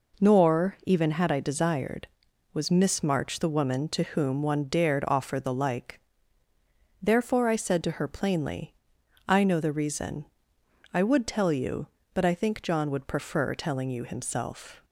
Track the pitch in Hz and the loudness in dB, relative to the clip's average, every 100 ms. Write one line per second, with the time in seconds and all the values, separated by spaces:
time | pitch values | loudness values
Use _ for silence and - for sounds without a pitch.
0 | _ _ 202 208 165 160 185 - - 180 | _ _ 6 8 8 4 0 -4 0 2
1 | 160 156 170 143 143 135 170 147 - - | 4 2 0 0 -2 0 0 0 -4 -8
2 | - _ _ _ _ 156 147 175 190 - | -14 _ _ _ _ -6 2 4 4 0
3 | 156 139 143 - 170 151 135 127 156 - | 0 0 -2 -4 -2 0 0 0 -2 -4
4 | 170 - 135 135 147 147 139 165 165 139 | -2 -2 -2 0 0 -2 0 0 2 0
5 | 147 139 - 139 135 127 139 123 - - | 0 -2 -2 -6 -4 -2 -2 -4 -10 -20
6 | _ _ _ _ _ _ _ _ _ _ | _ _ _ _ _ _ _ _ _ _
7 | 190 226 240 254 240 220 - 180 165 - | 0 0 2 0 2 -2 0 -2 -2 -4
8 | 147 - 196 175 135 87 - _ _ _ | -8 -4 -2 -2 -4 -8 -12 _ _ _
9 | _ _ - 190 202 170 156 147 147 - | _ _ 0 2 4 2 0 -2 -4 -4
10 | - - - _ _ _ _ _ _ 175 | -6 -8 -12 _ _ _ _ _ _ -2
11 | 202 285 226 - 185 143 127 - 147 _ | 2 2 2 0 0 0 -2 -4 -8 _
12 | _ - 180 175 220 214 - 160 151 139 | _ 0 0 2 -2 -2 -2 -2 -2 -4
13 | - 147 - 165 123 - 170 131 131 120 | -4 -6 -2 -2 -2 -2 -4 -4 -4 -6
14 | 127 127 - 123 120 - - - _ | -8 -8 -6 -4 -6 -10 -18 -20 _